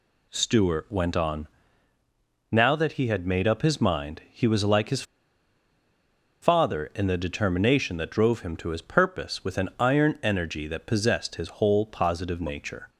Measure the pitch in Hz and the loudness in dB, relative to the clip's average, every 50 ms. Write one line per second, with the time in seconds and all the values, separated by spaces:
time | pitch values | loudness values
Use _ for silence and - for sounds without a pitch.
0 | _ _ _ _ _ _ - - - - 123 113 98 87 80 78 - _ 107 95 | _ _ _ _ _ _ -6 -6 -2 2 4 4 4 4 0 -2 -4 _ -2 -2
1 | 87 87 85 92 80 78 76 76 78 - _ _ _ _ _ _ _ _ _ _ | -2 0 0 0 0 0 -2 -6 -8 -12 _ _ _ _ _ _ _ _ _ _
2 | _ _ _ _ _ _ _ _ _ _ 107 110 117 127 147 151 160 143 - - | _ _ _ _ _ _ _ _ _ _ 4 4 4 4 4 2 0 -2 0 -2
3 | 131 113 107 95 87 92 92 92 92 110 113 - - 160 147 - 117 95 85 73 | 0 0 0 -2 0 0 0 2 2 2 2 2 0 0 0 2 2 2 2 0
4 | 71 76 80 - - _ _ - - 113 110 104 104 101 104 104 110 - 139 127 | -4 -8 -12 -14 -18 _ _ 0 2 2 2 2 2 2 2 2 2 -2 -6 -6
5 | - _ _ _ _ _ _ _ _ _ _ _ _ _ _ _ _ _ _ _ | -6 _ _ _ _ _ _ _ _ _ _ _ _ _ _ _ _ _ _ _
6 | _ _ _ _ _ _ _ _ - - 170 170 156 113 107 78 76 - _ - | _ _ _ _ _ _ _ _ 2 2 4 4 2 0 -2 -6 -6 -8 _ -2
7 | 101 95 92 87 90 87 - - 107 95 90 90 98 117 143 131 - - 90 82 | 0 0 0 0 -2 -4 -2 -2 -2 0 2 2 2 2 2 2 -2 -4 -6 -6
8 | 80 78 - - 110 117 120 - - 90 80 - - 87 80 82 - - - - | -6 -4 0 2 2 2 2 -2 -6 -10 -10 -8 -6 -8 -8 -8 -10 0 2 2
9 | - 185 - - 65 - - - _ 95 - 101 95 - - - 120 127 139 147 | 2 2 -2 -10 -10 -8 -10 -8 _ -6 -4 -4 -4 -4 -2 -2 0 2 2 4
10 | 151 151 151 - - 107 101 92 85 80 - 78 76 76 80 78 - - 117 104 | 2 2 0 0 -2 -2 0 0 -2 -4 -6 -8 -6 -6 -8 -10 -4 -2 -2 0
11 | 101 117 98 82 - - - - 85 - - - 107 104 104 104 110 110 - - | 2 0 0 0 -4 -10 -8 -8 -10 -10 -2 0 2 4 4 2 0 -2 -2 0
12 | 90 85 87 85 90 87 87 85 87 76 71 73 - - - - - - _ | 0 0 0 -2 -4 -6 -6 -4 -4 -6 -6 -8 -10 -12 -12 -12 -16 -18 _